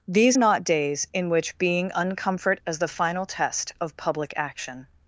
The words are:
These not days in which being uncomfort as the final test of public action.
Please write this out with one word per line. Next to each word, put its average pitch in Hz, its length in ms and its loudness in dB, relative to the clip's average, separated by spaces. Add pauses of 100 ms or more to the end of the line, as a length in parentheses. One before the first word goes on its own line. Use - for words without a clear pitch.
These 226 300 6
not 214 300 4
days 143 480 0
in 180 160 -2
which 165 280 0
being 180 340 0
uncomfort 190 760 -2
as 165 120 -4
the 165 80 0
final 175 380 -2
test - 560 -4
of 160 160 -6
public 151 400 -4
action. 135 500 -8 (200)